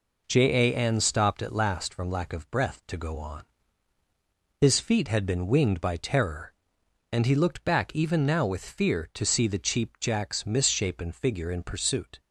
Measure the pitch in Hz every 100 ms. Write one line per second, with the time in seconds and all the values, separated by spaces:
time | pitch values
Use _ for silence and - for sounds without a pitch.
0 | _ _ - 127 131 123 123 123 117 110
1 | - 117 104 - 110 107 107 90 - -
2 | 90 92 82 85 - 120 131 - - 87
3 | 80 78 76 73 - _ _ _ _ _
4 | _ _ _ _ _ _ 143 - - 226
5 | 139 110 95 90 90 143 123 92 92 85
6 | - 139 95 78 - _ _ _ _ _
7 | _ 120 117 139 170 - - 160 - 151
8 | 160 170 139 165 104 92 - - 196 92
9 | 78 - 104 - 113 95 - 123 113 _
10 | - 110 101 - - 120 135 - 95 -
11 | 85 - 135 95 82 90 - 98 - 131
12 | - - _